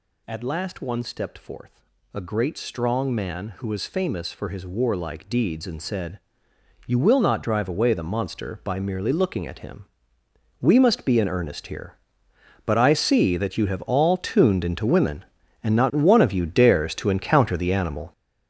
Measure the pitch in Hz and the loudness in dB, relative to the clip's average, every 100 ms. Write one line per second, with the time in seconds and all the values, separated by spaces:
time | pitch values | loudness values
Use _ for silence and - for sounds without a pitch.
0 | _ _ - 113 120 165 185 - 127 120 | _ _ -10 -8 -4 -4 -6 -8 -4 -4
1 | 120 - 98 - - - - _ _ _ | -4 -6 -8 -8 -14 -14 -14 _ _ _
2 | _ 101 90 107 139 - - - 120 123 | _ -12 -6 -2 -2 -4 -12 -4 -2 0
3 | 135 117 92 85 104 101 113 104 - 185 | -2 -2 -4 -6 -8 -8 -6 -6 -4 -4
4 | 185 92 85 - 95 95 90 95 127 95 | -2 -4 -8 -8 -8 -6 -6 -2 -2 -2
5 | 82 76 - 120 104 80 87 80 - 101 | -4 -8 -4 -2 -2 -4 -8 -10 -6 -6
6 | 85 95 _ _ _ _ _ _ - 123 | -6 -10 _ _ _ _ _ _ -2 2
7 | 156 269 175 110 - 107 92 87 120 95 | 4 4 2 0 0 0 0 0 2 2
8 | 80 110 98 - 64 - - 95 98 95 | -2 -4 -4 -6 -10 -8 -6 -4 -4 -2
9 | 104 156 185 104 71 - - - - _ | -2 0 -2 -2 -6 -10 -14 -14 -20 _
10 | _ _ _ _ _ _ 135 240 254 - | _ _ _ _ _ _ 4 6 6 2
11 | - 120 98 90 82 - - 95 87 _ | 2 2 2 -2 -4 -8 -10 -10 -10 _
12 | _ _ _ _ _ _ - 110 127 156 | _ _ _ _ _ _ -2 4 4 2
13 | - 269 110 87 95 - 101 95 - 127 | 2 2 4 2 -2 0 -2 -2 -2 0
14 | 160 180 - - 131 95 87 87 113 180 | 2 0 0 4 4 4 0 -2 2 2
15 | 101 73 - _ _ _ 113 110 127 147 | 0 -4 -14 _ _ _ 0 2 2 4
16 | 156 226 123 92 82 87 123 87 80 - | 6 6 4 2 0 6 6 6 0 -2
17 | 107 98 - 151 107 87 87 98 85 73 | -2 -2 2 2 2 0 0 0 -2 -4
18 | 78 _ _ _ | -10 _ _ _